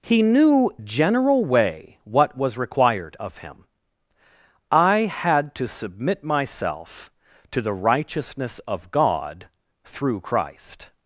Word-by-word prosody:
He 230 -1 +3
knew 270 +4 +5
general 220 - +2
way 95 - 0
what 135 +8 +2
was 130 -3 -3
required 120 - 0
of - - -11
him." - - -18 1.1
I 185 +7 +5
had 160 -8 0
to 125 - -4
submit 115 - -5
myself 145 -3 -5 0.4
to 125 - -2
the 110 -2 -3
righteousness 125 - -2
of 90 0 -8
God - - -1 0.4
through 125 -8 -4
Christ." - - -6
135 Hz, 115 wpm, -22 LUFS, -, 1.1 s, knew